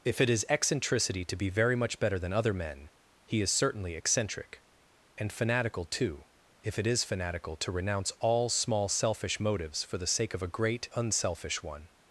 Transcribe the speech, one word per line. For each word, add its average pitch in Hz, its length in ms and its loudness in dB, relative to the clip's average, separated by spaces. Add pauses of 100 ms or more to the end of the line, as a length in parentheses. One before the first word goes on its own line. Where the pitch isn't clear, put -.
"If 120 160 0
it 131 100 6
is 113 200 4
eccentricity 120 760 2
to - 100 -4
be 98 140 -2
very 110 260 4
much 120 240 -2
better 98 180 2
than 90 160 -2
other 110 200 4
men, 78 360 -6 (360)
he 113 160 0
is 95 100 0
certainly 98 440 0
eccentric; - 680 -2 (540)
and 104 140 -2
fanatical 113 540 0
too, 80 400 -2 (380)
if 107 160 -4
it 107 80 0
is 120 160 2
fanatical 87 540 -4
to - 140 -4
renounce 95 480 0
all 117 300 4
small 104 400 0
selfish - 500 0
motives 98 440 0
for - 140 -4
the 87 100 -2
sake - 260 0
of 90 80 -4
a 92 60 -2
great 113 480 0
unselfish 101 680 -2
one. 76 260 -10 (200)